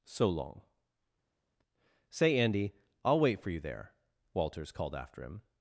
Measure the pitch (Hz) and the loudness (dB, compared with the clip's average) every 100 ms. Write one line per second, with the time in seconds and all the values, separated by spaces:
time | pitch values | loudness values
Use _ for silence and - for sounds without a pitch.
0 | _ - 110 82 67 - _ _ _ _ | _ 2 2 2 -6 -12 _ _ _ _
1 | _ _ _ _ _ _ _ _ _ _ | _ _ _ _ _ _ _ _ _ _
2 | _ - 165 131 117 101 101 _ _ _ | _ 2 4 4 2 2 -2 _ _ _
3 | 120 156 143 101 101 82 76 53 50 _ | 0 4 4 2 -4 -6 -6 -10 -14 _
4 | _ _ _ 95 78 - 76 - 76 69 | _ _ _ -2 -2 -4 -10 -6 -6 -6
5 | 64 - 64 101 _ _ | -12 -14 -14 -14 _ _